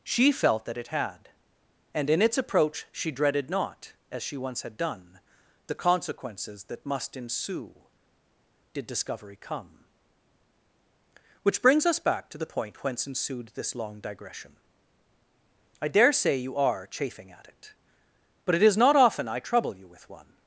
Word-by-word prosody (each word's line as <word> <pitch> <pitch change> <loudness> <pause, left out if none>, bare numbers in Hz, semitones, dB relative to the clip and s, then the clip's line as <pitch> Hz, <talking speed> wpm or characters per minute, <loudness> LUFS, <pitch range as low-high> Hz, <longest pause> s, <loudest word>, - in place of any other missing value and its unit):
She 260 +4 +5
felt 110 - +2
that 115 - -6
it 120 0 -7
had, - - -4 0.6
and 150 -1 -1
in 160 +5 +4
its 225 +2 +4
approach 160 -11 +1
she 160 - -3
dreaded 145 0 0
not, - - -4 0.2
as - - -6
she 145 - -5
once 130 -2 -5
had 110 - -11
done, 95 - -6 0.5
the - - -4
consequences 110 - -2
that - - -11
must 140 -1 -4
ensue, 120 -2 -6 0.9
did - - -7
discovery 100 -1 -5
come. - - -10 1.6
Which 200 - +2
brings 295 +6 +7
us 340 - +4
back - - -1
to 150 - -12
the 160 - -4
point 105 -2 -7
whence 135 -1 -2
ensued 130 -3 -4
this - - -3
long 105 -3 -8
digression. 100 -1 -11 1.2
I 150 - -1
dare 240 - +7
say 140 - +3
you 130 +1 -6
are 140 - +1
chafing - - -7
at - - -21
it, 430 0 -21 0.7
but 180 -2 +3
it 180 - +1
is 215 -2 +8
not 260 +6 +7
often 255 -4 +6
I - - -3
trouble 240 - 0
you 95 0 -20
with 85 -1 -23
one. - - -19
140 Hz, 160 wpm, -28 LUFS, -, 1.6 s, is